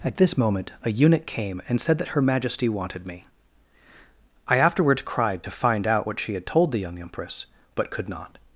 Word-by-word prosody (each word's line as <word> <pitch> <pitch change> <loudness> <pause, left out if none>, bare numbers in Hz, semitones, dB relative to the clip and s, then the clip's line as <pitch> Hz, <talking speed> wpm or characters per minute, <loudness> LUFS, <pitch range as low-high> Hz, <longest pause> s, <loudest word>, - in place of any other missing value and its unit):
At - - -4
this 185 -4 +6
moment 105 -7 0
a 115 - 0
eunuch 155 +8 +5
came 95 -4 -6
and 120 0 +1
said 160 +3 +2
that 180 - -4
Her 145 - +1
Majesty 130 -2 +1
wanted 95 -4 -5
me. 90 0 -13 1.2
I 125 - +5
afterwards 150 -2 +4
cried 105 -7 -2
to 90 - -10
find 110 -2 0
out 110 -1 +2
what 105 - -5
she 105 - -3
had 90 -1 -7
told 165 -1 +3
the 115 - -1
Young 90 -2 -8
Empress 85 - -8 0.3
but - - -3
could - - -6
not. - - -11
115 Hz, 205 wpm, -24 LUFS, 95-140 Hz, 1.2 s, this